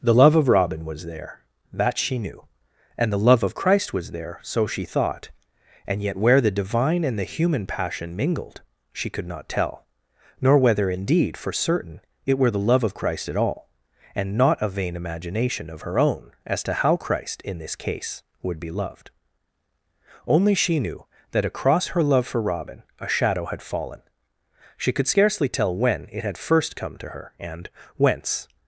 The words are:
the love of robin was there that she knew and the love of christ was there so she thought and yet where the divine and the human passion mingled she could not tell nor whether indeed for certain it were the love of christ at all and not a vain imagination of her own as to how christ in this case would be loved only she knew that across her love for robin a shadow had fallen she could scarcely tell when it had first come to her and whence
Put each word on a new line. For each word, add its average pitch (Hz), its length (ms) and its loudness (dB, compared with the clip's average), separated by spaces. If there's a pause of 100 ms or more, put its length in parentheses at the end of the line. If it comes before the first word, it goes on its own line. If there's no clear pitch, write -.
the 117 120 4
love 147 240 8
of 147 100 4
robin 87 380 4
was 78 220 -8
there 80 340 -12 (320)
that 104 260 0
she 127 200 -4
knew 90 260 -8 (520)
and 113 160 0
the 101 60 2
love 117 240 6
of 95 140 0
christ - 360 2
was 85 200 -4
there 82 300 -8
so 113 220 0
she 95 200 -4
thought 101 460 -4 (580)
and 101 120 -2
yet 98 160 -2
where 120 240 6
the 107 120 2
divine 120 500 0
and 123 160 -2
the 95 60 -2
human 156 420 -2
passion 87 480 -6
mingled 131 460 -4 (320)
she - 180 -6
could 90 160 -6
not 85 220 -10
tell - 380 -2 (540)
nor 135 160 6
whether 107 320 4
indeed 98 480 2
for - 140 -6
certain 98 480 -4 (280)
it 135 120 2
were 127 120 4
the 101 100 -2
love 123 240 4
of 98 100 -2
christ 85 340 -4
at 78 60 -6
all 101 340 -2 (460)
and 98 220 -2
not 131 260 4
a 107 60 0
vain 92 260 -4
imagination 87 760 -4
of 80 120 -12
her 90 180 -2
own 110 320 0 (160)
as - 160 -4
to - 120 -2
how 160 220 2
christ - 460 -6
in 90 160 -6
this - 160 -10
case - 480 -8 (180)
would 85 200 -4
be 82 100 -6
loved - 400 -8 (1160)
only 196 260 4
she 165 240 0
knew 90 280 -4 (260)
that 104 120 0
across 143 440 2
her 165 160 0
love 135 220 2
for 120 140 -2
robin 85 440 -6 (160)
a 98 80 -8
shadow 92 380 0
had - 160 -8
fallen 78 400 -8 (760)
she - 160 -2
could - 160 -2
scarcely 196 400 2
tell 95 260 -2
when 98 380 0
it 98 100 -6
had 98 160 -6
first - 380 0
come 78 220 -8
to - 100 -10
her - 320 -12
and 85 280 -10 (280)
whence 107 500 0 (200)